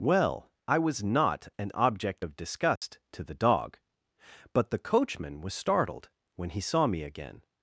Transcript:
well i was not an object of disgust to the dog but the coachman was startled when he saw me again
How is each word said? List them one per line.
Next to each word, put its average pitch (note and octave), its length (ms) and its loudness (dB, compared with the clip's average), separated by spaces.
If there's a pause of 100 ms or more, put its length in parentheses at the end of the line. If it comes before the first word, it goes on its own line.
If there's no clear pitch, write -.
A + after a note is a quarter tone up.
well C3+ 480 2 (180)
i D3+ 120 4
was D#3 240 -2
not G#2 440 0 (120)
an G2+ 160 -4
object G#2 500 0
of D#2 140 -10
disgust - 600 -4 (120)
to E2+ 140 -10
the D#2 100 -10
dog F2 440 2 (760)
but A#2+ 180 2
the A2 80 -2
coachman F2 640 0
was F#2 120 -8
startled E3 560 -2 (280)
when F2 140 -4
he F#2+ 100 -4
saw D#3+ 260 2
me E2+ 160 -2
again C#2+ 380 -12 (220)